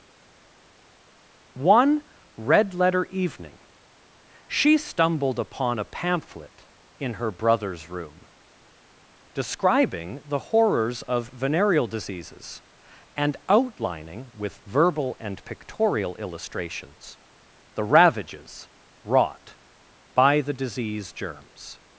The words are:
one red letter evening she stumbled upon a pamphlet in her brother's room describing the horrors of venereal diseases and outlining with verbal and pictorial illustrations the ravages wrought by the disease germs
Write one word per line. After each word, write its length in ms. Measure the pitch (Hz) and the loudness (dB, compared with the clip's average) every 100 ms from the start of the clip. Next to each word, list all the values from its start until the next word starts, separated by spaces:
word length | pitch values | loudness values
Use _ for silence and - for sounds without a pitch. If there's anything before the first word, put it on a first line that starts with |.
| _ _ _ _ _ _ _ _ _ _ _ _ _ _ _ | _ _ _ _ _ _ _ _ _ _ _ _ _ _ _
one 500 | 127 151 220 277 302 - - - - | -2 4 6 6 2 -2 -20 -20 -8
red 380 | 113 170 208 | 4 4 4
letter 320 | 180 180 185 175 | 2 2 2 -2
evening 540 | 190 180 - 80 - - _ _ _ _ _ _ - - | -2 -4 -4 -16 -18 -20 _ _ _ _ _ _ -20 -8
she 300 | - 294 302 | 0 4 4
stumbled 600 | - - 165 160 135 117 | 2 0 2 2 0 -2
upon 420 | 110 - 127 117 | -4 -2 -2 0
a 40 | |
pamphlet 840 | 101 - 175 175 - 85 76 - - _ _ _ | -4 -4 -2 -2 -4 -16 -18 -20 -20 _ _ _
in 140 | 131 | -6
her 180 | 104 117 | -4 -6
brother's 580 | 87 113 113 104 87 - | 0 2 2 0 -8 -10
room 380 | 90 80 76 - _ _ _ _ _ _ _ _ _ _ | -10 -10 -16 -20 _ _ _ _ _ _ _ _ _ _
describing 880 | - 127 - 185 254 170 87 85 131 | -8 -6 0 2 4 2 -2 -8 -10
the 260 | 143 143 - | -6 -6 0
horrors 520 | 220 226 139 113 123 | 2 4 2 0 -4
of 260 | - 123 117 | -2 -4 -4
venereal 560 | 127 135 156 208 160 117 | -4 0 2 4 2 0
diseases 760 | 110 - 90 80 - - - _ _ - - - - | -4 -6 -10 -12 -16 -18 -18 _ _ -20 -20 -14 -2
and 200 | 147 143 - | -2 -2 2
outlining 840 | 208 254 220 104 80 80 92 127 | 2 2 -4 -6 -6 -10 -12 -14
with 280 | 107 101 - 98 | -6 -8 -8 -2
verbal 520 | 117 180 151 131 - | 2 2 2 -6 -6
and 240 | 110 95 | -8 -8
pictorial 720 | - - - - 214 127 92 90 | -10 -14 -12 -2 0 0 -2 -4
illustrations 1000 | 101 85 - 104 85 - 69 71 - - _ _ _ _ _ | -8 -8 -8 -8 -6 -10 -14 -20 -20 -20 _ _ _ _ _
the 100 | - | -6
ravages 880 | 104 147 175 110 87 76 73 - - _ _ _ | 4 6 6 4 -8 -14 -16 -20 -20 _ _ _
wrought 520 | 101 131 87 69 - - _ _ _ _ _ | 0 2 2 -4 -20 -20 _ _ _ _ _
by 260 | - 135 147 | 4 4 4
the 140 | 135 | 0
disease 580 | 127 131 127 110 107 98 | -4 -6 -4 -4 -4 -8
germs 680 | - 92 76 - - - - _ | -8 -10 -10 -18 -20 -20 -20 _